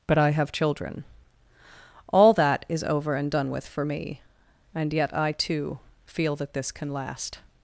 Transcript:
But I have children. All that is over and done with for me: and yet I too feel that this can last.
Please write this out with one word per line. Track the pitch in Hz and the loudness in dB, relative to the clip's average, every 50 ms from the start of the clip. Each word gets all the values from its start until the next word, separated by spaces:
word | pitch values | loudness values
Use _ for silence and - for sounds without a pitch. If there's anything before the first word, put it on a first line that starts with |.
| _ | _
But | - 156 | 2 4
I | 151 151 147 | 4 4 4
have | 151 156 147 - | 4 2 0 -2
children. | - - 160 151 147 - - - - - - - - - - _ _ _ _ _ _ _ - - - - - - - - _ - | 0 0 0 0 0 -2 -6 -8 -8 -10 -12 -16 -20 -20 -20 _ _ _ _ _ _ _ -20 -20 -20 -20 -20 -20 -20 -20 _ 2
All | - 185 208 220 214 | 6 8 8 8 8
that | - 151 143 135 - - | 6 4 2 2 0 -2
is | - 165 156 - | -6 -6 -4 -2
over | - 151 147 151 156 139 | -2 -2 -2 0 -2 -2
and | 139 143 147 | -2 -2 -2
done | 147 151 139 135 | -2 -2 -2 -2
with | 131 131 - | -4 -6 -8
for | - - - 143 | -8 -6 -4 -4
me: | 151 147 - - - 139 - - _ _ _ _ _ _ _ _ _ - | -4 -4 -6 -6 -8 -10 -12 -16 _ _ _ _ _ _ _ _ _ -6
and | 165 156 151 | -4 -2 0
yet | 151 156 147 139 - | 0 0 -2 0 0
I | - 156 151 | -2 -2 -2
too | 156 - - - 165 151 143 - - 131 - - _ _ _ | -2 -2 -4 -2 -2 -4 -4 -6 -8 -10 -12 -20 _ _ _
feel | - - - 165 151 147 | -10 -4 -2 0 0 0
that | 143 143 - - | -2 -6 -6 -6
this | 135 135 - | -6 -6 -6
can | - - 151 143 | -10 -8 -8 -6
last. | 139 139 131 127 - - - - - - - - _ _ | -6 -6 -8 -8 -10 -10 -10 -12 -12 -16 -20 -20 _ _